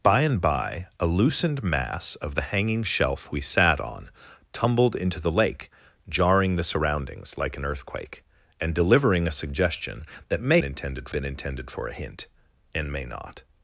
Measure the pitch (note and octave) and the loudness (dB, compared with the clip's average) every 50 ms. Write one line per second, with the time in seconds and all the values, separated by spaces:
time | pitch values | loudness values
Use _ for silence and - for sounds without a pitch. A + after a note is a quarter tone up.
0 | - G2+ G2+ B2 D3+ D#3 C3 F#2 E2 D#2+ D2 C2 G#1 G1+ A#1 F2+ F#2 - _ - | 6 6 6 6 4 2 2 2 2 2 2 0 -2 -4 -6 -10 -12 -12 _ -2
1 | F2+ E2 E2+ F2+ A2+ D#3+ - - - E3 D3 C3+ A2+ F2+ D2+ C#2 B1 G#1+ G1+ - | 0 2 4 4 4 4 4 2 2 0 -2 -2 -2 0 0 0 -2 -4 -4 -2
2 | - - - - - D2 C#2+ C#2 - - - G2 G#2 A2 A2 A2+ A2 - - - | -2 -2 -2 -2 -6 -4 -4 -4 -4 -2 -2 0 0 0 0 -2 -2 -2 2 2
3 | C#2 C2 C#2 - - - - C#2+ C#2 - - G2 F2+ E2+ D#2 - G#1+ A1+ G#1 G1+ | 2 2 0 -4 -6 -6 -4 -2 0 2 4 6 6 4 4 2 -2 -8 -8 -12
4 | G1+ - _ - - - - _ _ _ - - - A#2+ A#2+ A#2+ B2 A#2+ - - | -14 -16 _ -20 -20 -20 -20 _ _ _ -2 0 2 4 6 6 4 4 4 0
5 | F2+ F#2 E2 D#2+ D#2 E2+ D#2+ G#2 A2 - - - - - _ - - - _ _ | -2 -2 -2 0 -2 0 2 2 2 2 0 -6 -16 -20 _ -20 -20 -20 _ _
6 | _ - - - F2+ F2+ F#2+ G2 F#2+ F#2+ F2+ E2+ E2+ - - D#2+ D2+ D2+ D2 D2 | _ -6 0 2 4 4 6 4 4 2 0 2 2 0 2 2 0 0 0 -2
7 | C#2 - - - G1+ - - - C#2+ C#2 - C#2 C2+ C#2+ D2 C2+ - - - - | -4 -6 -10 -12 -12 -10 -6 -4 -6 -4 -4 -6 -6 -6 -6 -6 -8 -10 -10 -10
8 | G1+ - - - _ _ _ _ _ _ _ _ E2 E2 D#2+ E2+ E2+ F2+ A2+ - | -10 -12 -16 -20 _ _ _ _ _ _ _ _ -4 -2 0 2 4 6 6 6
9 | C#3+ A2+ F#2 F2 E2+ D#2+ D2+ - - C#2+ C#2 - F2+ F2 - - - - G#1 A1+ | 6 4 2 2 2 2 0 0 0 0 0 0 0 0 0 -4 -6 -10 -10 -12
10 | D#2 - - - - _ E2+ - A#2 C3 D#3 - C#2 C#2 C2+ - - C#2 C2 C2 | -14 -16 -18 -20 -6 _ -4 -2 2 2 2 2 2 0 -6 -6 -6 -6 -6 -8
11 | C2 - - D2 C2+ C#2 C2+ - - C#2+ C2+ C2 B1+ - - - B1 A#1 - - | -8 -6 -6 -6 -6 -6 -8 -6 -6 -6 -6 -6 -8 -10 -8 -8 -8 -8 -8 -10
12 | C#2 G#1+ - - - _ _ _ _ _ _ _ _ _ _ D#2+ D2+ D2 C#2+ C#2+ | -12 -10 -10 -12 -14 _ _ _ _ _ _ _ _ _ _ -6 -4 -4 -4 -6
13 | C2 A#1+ G#1 G1+ - - - - - _ _ _ | -6 -8 -10 -12 -12 -14 -16 -20 -20 _ _ _